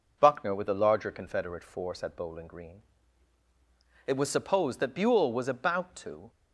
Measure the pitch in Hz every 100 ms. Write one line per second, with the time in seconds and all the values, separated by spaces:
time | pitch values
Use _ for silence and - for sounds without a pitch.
0 | _ _ 143 147 107 98 104 98 107 107
1 | 104 95 92 98 90 85 - - 90 85
2 | 80 - 85 82 82 87 85 95 _ _
3 | _ _ _ _ _ _ _ _ _ _
4 | - 135 139 139 - 196 151 113 131 -
5 | 220 226 143 117 127 123 180 180 180 -
6 | - 78 104 _ _